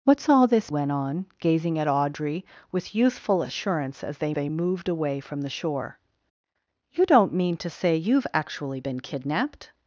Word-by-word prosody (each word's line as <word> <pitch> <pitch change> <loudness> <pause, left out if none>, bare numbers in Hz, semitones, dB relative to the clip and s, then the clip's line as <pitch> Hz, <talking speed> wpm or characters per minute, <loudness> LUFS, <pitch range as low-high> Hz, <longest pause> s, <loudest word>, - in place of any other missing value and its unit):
What's 280 +3 +4
all 260 -3 +8
this 230 -6 +2
went 145 -1 -1
on, 140 +6 -2
gazing 165 -1 +1
at 150 - -1
Audrey 145 +4 -1 0.3
with 185 +3 -4
youthful 225 -6 +2
assurance 150 -9 -3
as 145 -1 -7
they 150 0 -2
they 145 -1 -2
moved 175 +3 -2
away 150 -5 -2
from 145 +1 -7
the 140 - -4
shore. 140 -1 -4 1.0
"You 365 - +4
don't 250 - +6
mean 180 -1 +1
to 175 - -6
say 170 +1 +1
you've 235 +12 +2
actually 140 -3 -3
been 130 -1 -5
kidnapped?" 145 - -4
160 Hz, 170 wpm, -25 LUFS, 145-190 Hz, 1.0 s, all